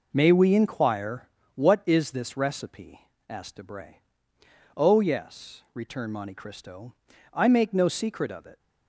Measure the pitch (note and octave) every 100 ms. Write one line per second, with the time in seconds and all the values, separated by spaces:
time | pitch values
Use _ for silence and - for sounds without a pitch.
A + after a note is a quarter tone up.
0 | _ C3+ D#3 F3+ F#3+ G3+ G#3+ - C#3 G#2
1 | G#2 B2 _ _ _ - D3 G3+ - E3
2 | D3+ B2+ A#2+ C3+ C#3 - A2 - E2 -
3 | _ _ - A2 F2+ - G2 G2+ E2 D2
4 | _ _ _ _ _ _ _ - D#3 G#3+
5 | F#3+ B2 E2 - - - _ A#2+ A2+ C3+
6 | A2+ G#2+ G2+ F#2+ G#2+ - - F#2 A#2+ _
7 | _ _ _ D3+ A3 A#3+ A3 F#3+ F3+ -
8 | A3 - C3 F2+ D#2 - _ _